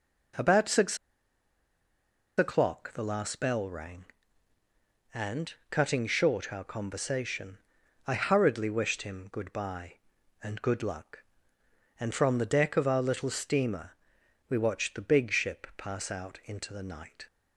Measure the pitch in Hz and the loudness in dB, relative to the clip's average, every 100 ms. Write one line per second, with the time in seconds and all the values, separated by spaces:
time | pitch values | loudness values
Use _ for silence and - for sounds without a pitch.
0 | _ _ _ - 131 196 214 - 190 - | _ _ _ 0 6 6 6 2 2 0
1 | _ _ _ _ _ _ _ _ _ _ | _ _ _ _ _ _ _ _ _ _
2 | _ _ _ - 180 - 110 82 - - | _ _ _ 2 4 4 4 2 -10 -6
3 | 107 104 104 - 131 120 95 85 82 90 | -2 -2 -4 -2 0 0 -2 -6 -10 -14
4 | 95 _ _ _ _ _ _ _ _ _ | -18 _ _ _ _ _ _ _ _ _
5 | _ 120 104 127 165 - _ - 143 131 | _ -4 -4 -4 -6 -12 _ 0 2 0
6 | 113 - 170 104 - 101 92 117 101 98 | 0 2 2 2 -6 -10 -8 -6 -6 -6
7 | - 131 120 - 98 98 _ _ _ _ | -4 -4 -4 -8 -10 -16 _ _ _ _
8 | - 123 - 196 180 113 107 110 107 - | -6 -2 4 6 6 4 -2 0 0 -2
9 | 104 95 98 - 95 110 98 90 87 - | -6 -10 -10 -10 -8 -6 -6 -6 -12 -20
10 | _ _ _ _ 110 107 - 117 107 80 | _ _ _ _ -8 -2 0 0 -2 -6
11 | - - _ _ _ _ _ _ _ _ | -12 -20 _ _ _ _ _ _ _ _
12 | 117 - 139 123 113 143 147 - 135 131 | -4 2 2 2 4 4 4 2 2 2
13 | 131 131 135 - - 143 127 90 82 _ | 2 0 -2 -6 0 0 2 -4 -10 _
14 | _ _ _ _ _ 123 110 98 - - | _ _ _ _ _ 0 0 0 -4 -6
15 | 98 147 117 - 98 78 - - 101 95 | 4 4 4 -2 -2 -8 -16 -12 -8 -8
16 | - 95 92 - - 101 - 101 95 78 | -6 -6 -8 -12 -12 -10 -10 -10 -10 -10
17 | 82 - - _ _ | -14 -18 -20 _ _